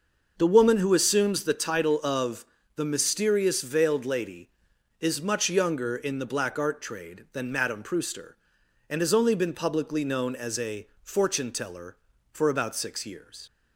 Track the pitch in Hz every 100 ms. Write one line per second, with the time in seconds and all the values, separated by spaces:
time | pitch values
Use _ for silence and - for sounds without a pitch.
0 | _ _ _ _ 170 214 226 220 190 175
1 | - 202 202 175 156 147 - 160 156 151
2 | 147 135 123 113 - _ _ - 151 143
3 | - - 214 208 190 - 127 156 160 143
4 | 123 131 104 87 - _ _ _ _ _
5 | 165 143 180 208 - 185 180 151 120 123
6 | 143 135 127 139 127 147 147 147 - 104
7 | 85 95 - 135 127 135 123 107 107 175
8 | - - 82 _ _ _ _ _ _ 151
9 | 170 214 233 202 175 147 160 156 151 151
10 | 139 131 127 127 120 113 113 104 101 _
11 | - 202 190 170 123 - 107 90 87 -
12 | _ _ _ - 151 135 113 - 104 -
13 | 107 87 - - - _ _